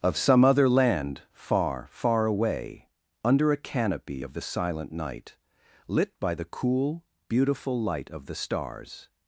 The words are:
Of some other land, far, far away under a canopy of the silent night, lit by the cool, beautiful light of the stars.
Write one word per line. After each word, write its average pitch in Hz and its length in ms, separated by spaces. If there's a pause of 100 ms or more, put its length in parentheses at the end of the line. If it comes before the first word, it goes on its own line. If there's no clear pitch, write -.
Of 92 140
some 127 260
other 135 240
land, 107 540 (100)
far, 78 600
far 113 340
away 98 640 (340)
under 139 280
a 147 60
canopy 78 680
of 65 100
the 82 80
silent 85 520
night, 69 420 (540)
lit 139 320
by 87 140
the 82 100
cool, 135 580 (240)
beautiful 131 540
light 82 280
of 76 180
the 80 80
stars. 60 760 (180)